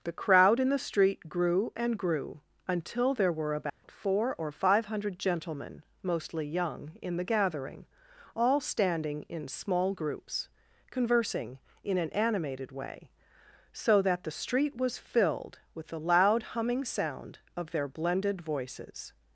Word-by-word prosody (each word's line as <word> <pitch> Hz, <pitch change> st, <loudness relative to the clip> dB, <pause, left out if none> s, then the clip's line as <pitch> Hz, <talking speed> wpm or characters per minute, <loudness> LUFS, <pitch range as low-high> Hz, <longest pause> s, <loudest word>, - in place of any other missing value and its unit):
The 170 Hz, -, -4 dB
crowd 190 Hz, +6 st, +7 dB
in 260 Hz, 0 st, +3 dB
the 280 Hz, 0 st, +2 dB
street 195 Hz, -7 st, +2 dB
grew 175 Hz, +5 st, +1 dB
and 235 Hz, 0 st, 0 dB
grew 165 Hz, -7 st, -2 dB, 0.3 s
until 210 Hz, +9 st, 0 dB
there 195 Hz, -8 st, +3 dB
were 155 Hz, -2 st, -2 dB
about 150 Hz, -1 st, -6 dB
four 205 Hz, +6 st, 0 dB
or 155 Hz, -2 st, -5 dB
five 195 Hz, +8 st, +3 dB
hundred 205 Hz, -3 st, -4 dB
gentlemen, 165 Hz, -5 st, -3 dB, 0.2 s
mostly 165 Hz, -3 st, -3 dB
young, 160 Hz, -1 st, -3 dB
in 175 Hz, -2 st, -3 dB
the 180 Hz, -, -1 dB
gathering, 180 Hz, -, -1 dB, 0.5 s
all 250 Hz, +5 st, +4 dB
standing 165 Hz, -, -1 dB
in 155 Hz, -4 st, -7 dB
small 180 Hz, +7 st, 0 dB
groups, 155 Hz, -6 st, -4 dB, 0.4 s
conversing 235 Hz, -, 0 dB, 0.2 s
in 190 Hz, -2 st, 0 dB
an 165 Hz, -2 st, -1 dB
animated 165 Hz, -, -1 dB
way, 135 Hz, 0 st, -10 dB, 0.6 s
so 210 Hz, -3 st, +4 dB
that 180 Hz, -2 st, +1 dB
the 155 Hz, -, -5 dB
street 255 Hz, -, 0 dB
was 255 Hz, 0 st, -1 dB
filled 195 Hz, -, 0 dB, 0.2 s
with 160 Hz, -1 st, -10 dB
the 165 Hz, -, -6 dB
loud 190 Hz, +9 st, +4 dB
humming 245 Hz, +3 st, 0 dB
sound 245 Hz, -, -4 dB, 0.2 s
of 175 Hz, -3 st, -5 dB
their 150 Hz, -4 st, -1 dB
blended 175 Hz, +6 st, -1 dB
voices. 145 Hz, -6 st, -6 dB
180 Hz, 145 wpm, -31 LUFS, 160-215 Hz, 0.6 s, crowd